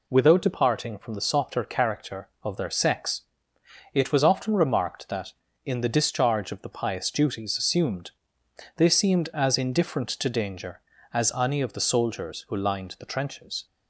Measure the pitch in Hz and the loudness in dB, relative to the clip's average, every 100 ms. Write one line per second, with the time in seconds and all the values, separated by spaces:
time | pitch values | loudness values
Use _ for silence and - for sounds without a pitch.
0 | _ 131 131 185 185 - 131 110 120 104 | _ 6 8 6 4 2 2 2 -4 -8
1 | - 104 - 147 143 123 110 - 120 101 | -8 -6 0 0 0 -4 -2 0 0 0
2 | - 95 - _ 107 95 92 - 160 - | -8 -10 -12 _ -8 -4 -4 0 0 0
3 | - - _ _ _ _ _ - - 139 | -4 -8 _ _ _ _ _ -20 -4 -2
4 | 131 143 147 190 - 208 143 107 87 - | 2 4 4 2 0 0 2 2 -2 -8
5 | - 98 90 _ _ _ - 127 117 151 | -8 -8 -8 _ _ _ -6 -2 0 0
6 | - - 123 110 98 101 - - 113 95 | 0 0 2 2 -4 -10 -10 -6 -4 -4
7 | - - 147 120 107 - - - 156 92 | -4 0 0 0 -8 -4 -2 0 0 -4
8 | - _ _ _ _ - - - 165 - | -10 _ _ _ _ -20 -20 2 2 4
9 | 196 180 156 156 135 127 127 127 170 139 | 4 2 0 0 0 0 0 0 0 -4
10 | 120 - 131 117 104 92 92 85 _ _ | -4 -4 -2 0 -2 -6 -12 -12 _ _
11 | - 117 113 127 127 143 127 - - 123 | -6 0 0 0 0 0 -2 -2 0 2
12 | 117 107 82 - - 101 98 98 92 - | 2 -2 -8 -10 -6 -2 0 -2 -6 -14
13 | - - 143 - - - - _ | -8 -6 -6 -8 -12 -12 -12 _